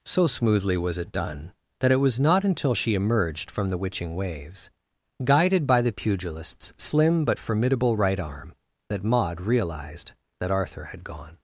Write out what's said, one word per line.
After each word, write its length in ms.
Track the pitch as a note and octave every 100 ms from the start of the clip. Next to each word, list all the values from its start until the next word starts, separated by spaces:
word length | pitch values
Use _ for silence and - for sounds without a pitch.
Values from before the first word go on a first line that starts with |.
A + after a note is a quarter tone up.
So 220 | - - F3
smoothly 500 | - A2+ G#2 F#2+ F2+
was 200 | F2 F2
it 140 | F2
done 400 | F#2+ F2+ D2+ D#2+ _ _ _
that 120 | C3
it 60 | C3
was 220 | C#3 A#2
not 240 | D3 F#3+
until 320 | G3 E3 C#3
she 180 | A2+ -
emerged 560 | G2 G#2 A#2 E2 D#2+ -
from 200 | - G2
the 80 | F2+
Witching 380 | F#2+ - E2+
Waves, 540 | E2+ F#2+ D#2 D2+ F#2+ - _ _ _ _ _
guided 420 | B2+ C#3+ F3+ F3+
by 160 | C#3 B2
the 100 | A#2+
pugilist's 840 | - A2 F#2+ F2 D#2+ E2 - - -
slim 480 | - D3 D#3 E3+
but 140 | C#3 G#2
formidable 580 | - G#2+ B2 C3 B2 G#2+
right 240 | G2 F#2+
arm, 340 | E2 C#2+ D#2+ - _ _ _
that 140 | G2+
Maud 360 | G2+ B2 F2 E2+
realized 720 | F#2+ B2 F2 D#2 D2 D#2 - _ _ _
that 120 | F2+
Arthur 340 | F#2+ F#2 - -
had 180 | -
gone. 340 | F2 D2 D2+ E2